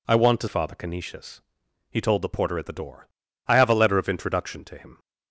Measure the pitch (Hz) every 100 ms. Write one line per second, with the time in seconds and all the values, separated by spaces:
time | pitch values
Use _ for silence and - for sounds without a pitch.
0 | - 117 120 120 110 90 80 - 87 87
1 | - 78 - - _ _ _ _ _ 117
2 | 110 104 92 - 90 85 - - 71 65
3 | - _ _ _ - 123 117 110 110 98
4 | 90 92 - 90 - 82 - 76 - 78
5 | _ _ _